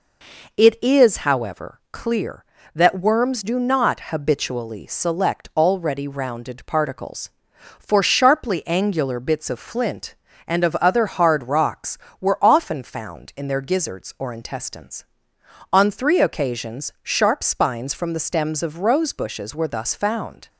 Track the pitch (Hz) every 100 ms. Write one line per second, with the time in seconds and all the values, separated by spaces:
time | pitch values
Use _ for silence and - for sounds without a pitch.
0 | _ _ - - - - 220 - 247 277
1 | 233 - 147 135 107 92 - - _ -
2 | 233 233 113 - _ _ - 151 170 190
3 | 190 220 254 240 196 247 247 269 214 120
4 | - 156 143 143 - 123 113 107 - -
5 | 170 165 175 - - - 165 190 165 139
6 | 143 139 131 120 120 123 - 160 147 135
7 | - - - _ _ _ - - - 202
8 | 190 - 254 302 240 175 - 175 208 165
9 | 135 123 131 156 - 123 - 233 226 101
10 | - - _ - - 175 170 156 180 214
11 | 208 - 170 151 120 147 139 - - -
12 | - _ 190 190 208 302 - 147 120 123
13 | 107 78 - - 139 135 135 185 156 92
14 | - - 127 117 - 131 - 85 69 -
15 | _ _ _ _ _ - - 190 202 -
16 | 269 349 190 - 135 120 117 117 - _
17 | - - 214 285 - - 147 117 135 -
18 | 170 165 - 165 151 156 165 160 202 285
19 | 320 - 110 - 104 147 160 113 113 -
20 | 208 226 113 - -